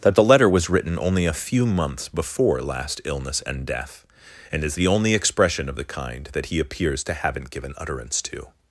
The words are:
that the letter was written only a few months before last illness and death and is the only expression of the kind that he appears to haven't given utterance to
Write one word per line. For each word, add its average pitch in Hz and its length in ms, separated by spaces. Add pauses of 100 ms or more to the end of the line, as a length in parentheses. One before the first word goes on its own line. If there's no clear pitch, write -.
that 101 140
the 110 80
letter 123 260
was 90 200
written 85 280
only 90 280
a 82 80
few 123 340
months 82 420
before 82 520
last 67 440
illness 67 360
and 65 240
death 62 400 (460)
and 78 120
is 76 120
the 90 120
only 107 260
expression 87 560
of 65 60
the 64 80
kind 65 500
that 73 140
he 85 120
appears 73 440
to - 100
haven't 67 380
given 67 260
utterance 65 460
to - 240 (220)